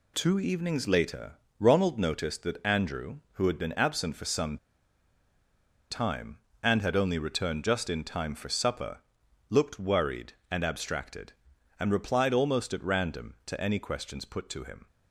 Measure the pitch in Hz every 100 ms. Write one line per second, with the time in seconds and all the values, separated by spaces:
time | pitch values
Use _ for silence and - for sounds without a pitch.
0 | _ - 165 196 185 180 175 147 101 90
1 | 78 65 55 - _ _ 107 156 190 120
2 | 85 76 78 - 87 - 104 104 90 65
3 | 71 143 _ - 92 80 82 80 143 -
4 | 82 - 107 - 80 73 _ _ _ _
5 | _ _ _ _ _ _ _ _ _ -
6 | 113 65 57 - _ _ 117 113 101 92
7 | 95 85 76 - 90 78 90 117 - 82
8 | 78 92 78 73 - - 123 120 55 -
9 | _ _ _ _ _ 117 151 - 95 98
10 | 73 62 58 - _ 90 85 78 - 76
11 | - - - _ _ _ _ _ 101 101
12 | - 127 131 123 143 127 - - 90 95
13 | 87 69 57 - - - 101 101 - 76
14 | - 71 - 98 - - 62 50 - _
15 | _